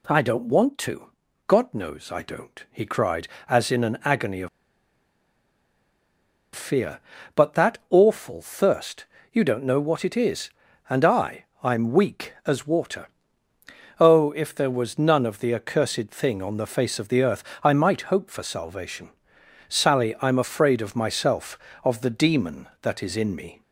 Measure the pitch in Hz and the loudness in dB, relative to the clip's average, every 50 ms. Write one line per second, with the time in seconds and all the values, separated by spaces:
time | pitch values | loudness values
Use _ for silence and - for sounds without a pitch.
0 | _ - 147 156 120 123 113 117 120 117 131 175 233 285 - - - - - - | _ 2 2 2 2 2 -2 -2 -2 2 2 4 4 2 0 -4 -8 -8 -8 -8
1 | - _ _ _ _ _ _ _ _ - 190 220 254 254 - 113 92 76 73 76 | -12 _ _ _ _ _ _ _ _ 4 4 4 4 0 -6 -8 -6 -8 -10 -12
2 | - - - 87 80 - 80 - - - _ - - _ _ - 110 - - - | -14 -10 -10 -10 -10 -10 -14 -14 -16 -18 _ -20 -20 _ _ -10 -8 -4 0 0
3 | 113 92 82 85 82 - - - - - 131 120 110 - 131 120 120 110 113 - | 0 0 0 -4 -6 -10 -18 -20 -4 2 2 2 2 2 0 0 0 -2 -2 -4
4 | - 143 143 113 - 104 95 92 92 90 _ _ _ _ _ _ _ _ _ _ | -2 -2 -2 0 -2 -6 -6 -8 -10 -10 _ _ _ _ _ _ _ _ _ _
5 | _ _ _ _ _ _ _ _ _ _ _ _ _ _ _ _ _ _ _ _ | _ _ _ _ _ _ _ _ _ _ _ _ _ _ _ _ _ _ _ _
6 | _ _ _ _ _ _ _ _ _ _ - - - - 147 131 104 78 71 - | _ _ _ _ _ _ _ _ _ _ -18 -16 -6 -2 -2 -2 -2 -4 -10 -14
7 | _ - - - - - _ - 147 - _ 165 165 226 - - _ _ 180 180 | _ -20 -20 -20 -20 -4 _ 2 2 4 _ 0 0 0 0 -6 _ _ 6 6
8 | 202 220 202 - - - 92 82 - - - - 196 196 123 - - - - - | 6 6 4 -2 -14 -16 -16 -16 -16 -16 -4 0 2 2 2 0 -6 -14 -16 -16
9 | - _ _ - _ _ _ 233 202 131 110 117 143 127 127 143 147 151 165 - | -20 _ _ -20 _ _ _ 0 0 2 0 -2 -2 -2 -2 0 0 -2 -4 -4
10 | - 180 - 233 247 170 80 - - - _ _ _ _ _ _ _ - 131 135 | -4 -4 -2 -2 -2 -2 -2 -6 -12 -14 _ _ _ _ _ _ _ -4 0 4
11 | 156 170 233 226 98 65 - - _ _ _ _ - 127 123 113 117 113 123 180 | 4 4 4 2 -2 -4 -8 -14 _ _ _ _ -2 -2 0 0 0 2 4 2
12 | 208 120 - - - - - - _ - 139 127 - 147 160 170 139 - - - | 2 2 -2 -12 -18 -18 -18 -8 _ -2 -2 -2 -2 -2 -2 -2 -2 -6 -12 -14
13 | - _ _ _ _ _ _ _ _ _ _ _ _ - - - - - - _ | -14 _ _ _ _ _ _ _ _ _ _ _ _ -20 -20 -20 -20 -20 2 _
14 | 165 165 160 160 151 147 147 151 156 - - - 143 131 127 123 123 107 - - | 8 8 8 8 4 2 -2 -4 -6 -6 -4 -4 -4 -2 -2 -2 -4 -4 -2 0
15 | 151 160 156 147 123 113 104 - - 120 117 107 _ - - 156 139 - - 127 | 4 4 4 4 2 -2 -4 -4 -4 -2 -2 -4 _ -2 0 0 0 0 -2 -6
16 | 110 - - - - 135 110 92 95 98 107 104 107 - - 143 127 104 - - | -8 -8 -8 -4 -4 -4 -2 -4 -6 -6 -6 -6 -6 -4 -2 -2 -2 -2 -4 -8
17 | 107 104 123 123 131 123 101 - - - - - - 151 143 143 156 190 180 - | -6 0 0 2 2 2 -2 -4 -8 -20 -18 -2 0 2 2 4 2 2 0 -2
18 | - - 190 202 190 - - - - - - 95 82 82 87 98 87 - - - | -2 -2 -2 -2 -2 -6 -14 -12 -12 -10 -10 -10 -10 -10 -10 -12 -10 -10 -12 -14
19 | 85 - _ _ _ _ _ _ _ _ _ - - _ - - - 165 143 135 | -16 -20 _ _ _ _ _ _ _ _ _ -20 -14 _ -4 2 4 4 4 4
20 | 117 110 113 - - 131 127 127 120 - - - 156 143 127 113 110 98 - 120 | 2 0 -2 -2 0 0 2 0 0 -2 0 2 4 4 4 0 -2 -6 -4 -4
21 | 110 107 - - - 147 117 80 - - - _ - - - - - 131 120 113 | -4 -2 -4 0 0 0 0 0 -6 -14 -18 _ -20 -20 -20 -4 -2 -2 -2 0
22 | 123 127 117 - 156 160 160 135 95 80 73 - 92 - _ _ - 117 101 - | -4 -4 0 2 2 2 2 0 -2 -4 -10 -14 -18 -20 _ _ -6 -6 -6 -6
23 | 104 95 92 110 110 107 92 78 - 85 - _ _ _ | -8 -6 -4 -4 -2 -4 -4 -6 -12 -16 -20 _ _ _